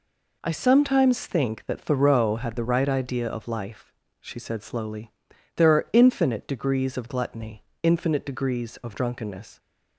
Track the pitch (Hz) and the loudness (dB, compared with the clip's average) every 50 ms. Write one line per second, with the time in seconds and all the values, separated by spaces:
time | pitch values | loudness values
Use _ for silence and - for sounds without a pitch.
0 | _ _ _ _ _ _ _ _ - 160 165 - - 254 269 285 294 - 269 269 | _ _ _ _ _ _ _ _ -6 -6 -6 0 2 4 6 6 4 4 2 4
1 | 269 262 247 - - - - 160 135 107 113 - - - - - - - 147 131 | 4 4 2 0 -4 -2 0 0 0 0 -2 -6 -4 -6 -6 -6 -2 -2 2 2
2 | 139 143 143 123 117 107 107 113 117 117 - 120 117 117 123 127 139 139 135 135 | 4 4 4 4 2 2 0 -2 -4 -6 -4 -4 -2 0 0 0 0 0 -2 -2
3 | 127 123 127 120 120 117 - 110 - 117 117 110 98 104 110 - _ _ _ _ | -4 -4 -4 -4 -4 -4 -6 -6 -6 -6 -6 -6 -6 -8 -12 -16 _ _ _ _
4 | _ _ _ _ _ - - 120 - - 117 107 - - - 113 110 110 107 107 | _ _ _ _ _ -14 -12 -12 -8 -6 -8 -8 -8 -6 -6 -6 -6 -6 -8 -10
5 | 110 - _ _ _ _ - _ _ _ _ - 165 160 156 147 - _ - 233 | -12 -14 _ _ _ _ -20 _ _ _ _ 4 4 6 6 4 2 _ 4 6
6 | 247 254 - - 175 135 117 104 _ - 135 113 - 139 135 131 131 131 - 131 | 6 6 6 2 0 0 0 -4 _ -6 -8 -4 -2 -2 0 0 -2 -2 -4 -6
7 | 110 113 - 127 123 - - 117 113 110 110 - _ _ _ _ - 170 170 165 | -8 -4 -4 -4 -4 -4 -6 -10 -10 -10 -12 -16 _ _ _ _ 2 2 2 2
8 | - 165 156 139 - 135 131 - 135 131 127 120 120 117 - - - 117 104 - | 2 -2 -2 -2 -4 -6 -6 -4 -2 -2 -2 -2 -6 -8 -10 -12 -12 -12 -6 -4
9 | 131 120 123 - 117 107 95 95 - - - _ _ _ _ _ _ _ _ | -4 -4 -4 -6 -6 -8 -8 -10 -12 -16 -20 _ _ _ _ _ _ _ _